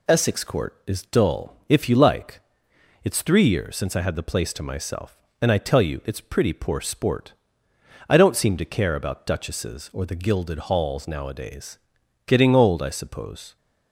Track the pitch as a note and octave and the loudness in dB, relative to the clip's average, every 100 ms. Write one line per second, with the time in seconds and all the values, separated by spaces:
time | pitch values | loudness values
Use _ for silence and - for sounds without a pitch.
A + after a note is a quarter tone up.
0 | - E3 - - - D#2+ A1+ _ - F#2+ | 2 2 2 -4 -6 -6 -6 _ -8 -8
1 | - B2 F#2+ A#1 - _ _ D3 - A#2+ | 0 4 4 2 -8 _ _ 2 4 4
2 | C#3 A#1+ - - _ _ _ _ _ _ | 4 4 -10 -20 _ _ _ _ _ _
3 | - - - G3 D#3 E2 G#1 - G2 F#2+ | -6 -4 2 4 4 2 -4 -6 -4 -2
4 | F#2 E2 E2 F#2+ E2+ - C#2 C#2 - - | -2 -4 -4 -2 -2 -6 -8 -8 -8 -10
5 | - _ _ _ A#2+ G#2 - C#3 F2+ C2+ | -12 _ _ _ 2 2 2 2 2 -2
6 | - - _ - A#2+ - - C#2+ - - | -8 -10 _ -2 -2 -2 -4 -4 -6 -4
7 | G#2+ C#2 - _ _ _ _ _ _ - | -4 -4 -10 _ _ _ _ _ _ -20
8 | - D#3 F#3+ - A2+ E2+ D#2+ - F#2+ D2 | 2 6 6 4 0 0 -4 -2 -2 -2
9 | C#2+ C2+ - D#2+ - - A1+ C2+ - G#2 | -6 -8 -6 -6 -6 -10 -10 -12 -12 -8
10 | F2+ F2 G2+ F#2+ E2+ D#2 - F#2 D2+ C#2+ | -6 -4 -2 -2 -2 -8 -2 -2 -2 -6
11 | - D2+ C2+ C2 C2 - - - _ _ | -8 -8 -8 -10 -12 -12 -16 -20 _ _
12 | _ _ - B2 C3 C3 A2+ E2+ C#2 - | _ _ 0 4 6 6 6 4 -4 -8
13 | - - G#1 - - _ _ _ _ | -10 -12 -12 -14 -20 _ _ _ _